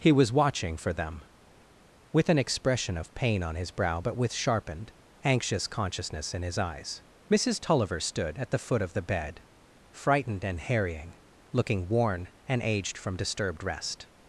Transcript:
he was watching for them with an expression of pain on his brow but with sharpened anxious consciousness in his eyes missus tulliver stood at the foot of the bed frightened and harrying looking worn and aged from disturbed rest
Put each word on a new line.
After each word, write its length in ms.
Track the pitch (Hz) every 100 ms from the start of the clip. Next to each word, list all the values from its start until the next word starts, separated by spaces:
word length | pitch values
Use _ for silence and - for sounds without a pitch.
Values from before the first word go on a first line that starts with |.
he 100 | 165
was 220 | 139 113
watching 440 | 131 143 - 87 80
for 160 | -
them 300 | 82 80 82 - - - - - - - - -
with 160 | 156 160
an 100 | 156
expression 580 | 127 - 131 127 - 85
of 160 | 80
pain 300 | - 123 104
on 100 | 82
his 160 | 80 90
brow 320 | - 90 85
but 160 | 101 107
with 160 | 123
sharpened 640 | - - 110 - 80 110 - - - 143
anxious 420 | 127 - 104 -
consciousness 680 | - 95 - - 78 -
in 80 | 90
his 160 | 87 85
eyes 460 | 87 73 - - - - -
missus 320 | 208 254 220
tulliver 400 | - 156 101 85
stood 380 | - - 82 78
at 120 | 131
the 140 | 127
foot 180 | - 120
of 120 | 92
the 80 | 107
bed 400 | 87 92 76 - - - - - -
frightened 540 | - - 143 123 98 98
and 120 | 85
harrying 580 | - 120 92 78 82 - - - -
looking 380 | 127 - 101 90
worn 400 | 117 117 90 90 - -
and 140 | 123
aged 360 | 110 104 95 -
from 200 | 107 95
disturbed 440 | 101 - 98 80
rest 460 | 95 78 - - - -